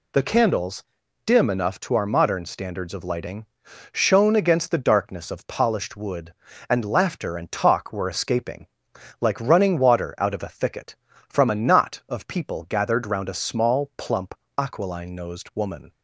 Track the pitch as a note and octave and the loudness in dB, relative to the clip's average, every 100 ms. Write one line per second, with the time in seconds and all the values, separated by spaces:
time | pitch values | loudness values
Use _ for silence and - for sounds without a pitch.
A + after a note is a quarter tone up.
0 | _ C#3 C3 A3+ A3+ G#2+ F2+ - _ _ | _ -2 2 2 4 2 -2 -8 _ _
1 | _ _ - A#3+ B2 F#2+ F2+ - - A#2+ | _ _ 2 4 4 2 -2 -2 -2 0
2 | G2+ C3+ C#3 F#2+ E2+ - F#2 F#2 F2+ F#2+ | 2 2 2 0 -6 -10 -8 -6 -8 -8
3 | F2 E2+ E2 G2+ A2 _ - - - - | -6 -6 -6 -10 -14 _ -20 -20 -12 -4
4 | - F#3+ G#3+ A3 E3+ E3 - D#3+ B2 G#2 | 4 4 6 2 2 2 0 0 4 2
5 | - F2+ - F2+ - - A#2 A2 - G#2 | 2 -12 -10 -12 -10 -2 0 0 -6 -8
6 | G#2 F2 E2 _ _ - - B2 G#2 C3 | -6 -6 -10 _ _ -20 -2 -2 2 0
7 | F#3+ - F#2 E2+ F2 - F3 F#2 - G#2 | 0 -2 -6 -6 -8 0 2 2 -2 -4
8 | F#2 - - B2 - - - _ _ - | -4 -4 -2 -2 -2 -14 -18 _ _ -20
9 | - - A2 G#2 A#2 F3 G3 D#3+ B2+ A#2 | -20 -2 -2 0 4 4 4 4 4 4
10 | D#2 - G2+ G2 G2 _ B2+ - - - | 2 -2 -2 -2 -8 _ -4 -4 -14 -20
11 | _ _ _ - B2+ G#2+ A#2+ F3 - - | _ _ _ 2 2 2 4 4 2 -8
12 | _ A#2 - F#3 - E2+ E2 G#2+ G#2 A#2+ | _ -10 -6 -8 -6 -8 -4 -2 0 0
13 | A2 G2+ F#2+ F#2 - A#2 A#2 C3 C#3+ - | -2 -4 -4 -6 -6 0 0 0 -2 -10
14 | - A2 F#2+ - _ - C3+ - G2 F2 | -2 -2 -2 -14 _ -6 -6 -6 -6 -6
15 | F2 F2+ F2 F2 - - G#2 D#2+ C2+ _ | -8 -8 -8 -10 -10 -6 -6 -6 -14 _